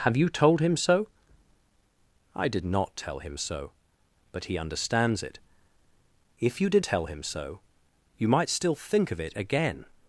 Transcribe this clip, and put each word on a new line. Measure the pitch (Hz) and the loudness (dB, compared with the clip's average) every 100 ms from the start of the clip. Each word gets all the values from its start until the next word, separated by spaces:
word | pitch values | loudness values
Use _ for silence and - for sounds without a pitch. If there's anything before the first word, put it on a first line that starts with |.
"Have | 127 120 | 2 2
you | 170 | 0
told | - 151 165 | 4 4 6
him | 165 165 | 2 2
so?" | - 180 214 _ _ - _ _ _ _ _ _ _ _ _ | 4 2 2 _ _ -20 _ _ _ _ _ _ _ _ _
"I | 92 104 | -4 -2
did | 104 | -2
not | 87 98 - | 0 0 0
tell | - - 71 | -6 -10 -10
him | 71 71 | -10 -10
so, | - 76 69 _ _ _ _ _ _ | -6 -6 -8 _ _ _ _ _ _
but | 90 | -10
he | - 90 | -6 -4
understands | 80 80 - 117 117 107 | -4 -6 0 2 2 0
it." | - - _ _ _ _ _ _ _ _ _ _ | -4 -14 _ _ _ _ _ _ _ _ _ _
"If | 117 - | -2 0
you | 196 | 2
did | 202 | 2
tell | - 90 80 | 2 -2 -2
him | 76 | -8
so, | - - 71 98 _ _ _ _ _ _ | -8 -8 -10 -12 _ _ _ _ _ _
you | 113 | 4
might | 139 165 | 4 4
still | - 180 | 0 0
think | 147 - 208 180 | -2 0 0 0
of | 87 | -4
it | 80 - | -6 -6
again." | 101 139 156 69 - - | -2 0 0 -4 -14 -20